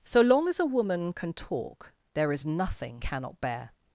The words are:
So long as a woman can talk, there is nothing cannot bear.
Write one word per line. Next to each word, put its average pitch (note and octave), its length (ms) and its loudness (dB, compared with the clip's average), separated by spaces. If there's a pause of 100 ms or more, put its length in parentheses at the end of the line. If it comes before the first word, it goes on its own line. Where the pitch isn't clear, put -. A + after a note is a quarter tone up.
So - 180 4
long C4 260 6
as F4+ 120 0
a F4 60 2
woman F#3+ 480 0
can E3+ 180 -6
talk, - 600 -8 (220)
there D3+ 160 0
is C#3+ 140 -2
nothing D#3 560 -4
cannot C3 420 -6
bear. B2 300 -6 (240)